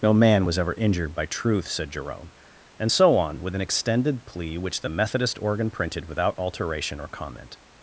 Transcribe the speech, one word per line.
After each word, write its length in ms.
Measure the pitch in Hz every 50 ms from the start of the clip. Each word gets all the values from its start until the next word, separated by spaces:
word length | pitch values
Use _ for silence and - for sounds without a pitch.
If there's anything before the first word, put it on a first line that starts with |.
| -
No 120 | 107 110
man 320 | 107 117 113 107 98 92
was 120 | 87 82
ever 140 | 90 87 85 -
injured 380 | - 110 107 92 87 85 76 78
by 120 | 80 78
truth," 420 | - - - - 117 110 98 82
said 220 | - - - 80 76
Jerome. 420 | 73 76 67 71 60 - 85 82 - - - - - - - - -
And 120 | - 110 113
so 280 | - - 185 175 131
on, 260 | 98 82 78 73 65
with 140 | 85 92 90
an 40 | 98
extended 640 | 95 - - - - 120 113 120 127 151 139 120 -
plea 300 | - - 90 85 80 80
which 240 | 87 92 92 - -
the 80 | - 78
Methodist 540 | 80 90 107 107 - 123 123 117 - -
organ 300 | 101 104 104 104 113 113
printed 340 | - - 87 - - 90 80
without 320 | 82 78 82 87 101 - -
alteration 640 | 92 90 - - 98 82 78 78 76 - 78 71
or 80 | 71 -
comment. 500 | - - 80 69 60 57 - 62 - - - _ - -